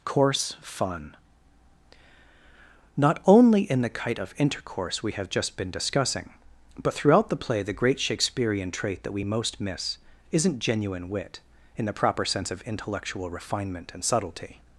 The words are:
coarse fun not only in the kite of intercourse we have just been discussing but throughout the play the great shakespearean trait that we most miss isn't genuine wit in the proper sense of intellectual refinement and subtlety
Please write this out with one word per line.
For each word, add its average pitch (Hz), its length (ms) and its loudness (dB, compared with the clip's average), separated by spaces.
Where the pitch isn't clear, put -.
coarse - 560 0
fun 85 540 -8
not 143 280 4
only 220 380 10
in 127 180 0
the 117 80 -2
kite - 300 -6
of 95 180 -8
intercourse - 640 -2
we 104 120 -4
have 95 160 -6
just - 280 -4
been 92 140 -6
discussing - 600 -2
but 135 120 0
throughout 165 360 6
the - 60 0
play 104 280 -2
the 101 100 -4
great 123 260 2
shakespearean 104 720 -2
trait 95 320 -6
that 101 100 -8
we 101 100 -2
most 107 380 -4
miss 95 380 -6
isn't 160 280 0
genuine 98 500 -4
wit 98 300 -6
in 117 100 -4
the 104 80 -4
proper 104 320 0
sense 95 260 -4
of 90 100 -8
intellectual 101 680 -8
refinement 90 640 -8
and 90 100 -10
subtlety - 560 -4